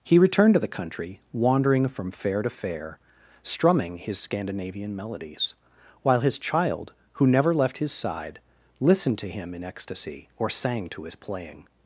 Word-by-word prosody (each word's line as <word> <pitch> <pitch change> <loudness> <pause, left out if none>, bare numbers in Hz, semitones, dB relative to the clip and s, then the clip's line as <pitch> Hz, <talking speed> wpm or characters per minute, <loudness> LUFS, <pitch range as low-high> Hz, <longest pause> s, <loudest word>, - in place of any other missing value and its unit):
He 170 - +7
returned 190 +3 +7
to - - +6
the - - -3
country, 90 +2 -9
wandering 130 +2 +3
from 100 -8 -8
fair 100 +2 -2
to - - -1
fair, - - -8 0.4
strumming 160 - +2
his 100 +3 -1
Scandinavian 100 0 -5
melodies, 95 -6 -3 0.5
while 130 -2 +4
his 140 0 +1
child, - - -1 0.2
who 140 - +3
never 135 +6 +5
left 130 -4 +1
his 150 -1 -1
side, 80 - -1 0.4
listened 170 - +4
to 100 - -7
him 90 -3 -9
in 90 0 -10
ecstasy 90 - -6
or - - -1
sang 120 -9 0
to 80 - -11
his 80 +2 -9
playing. 85 -7 -11
105 Hz, 160 wpm, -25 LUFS, 90-135 Hz, 0.5 s, He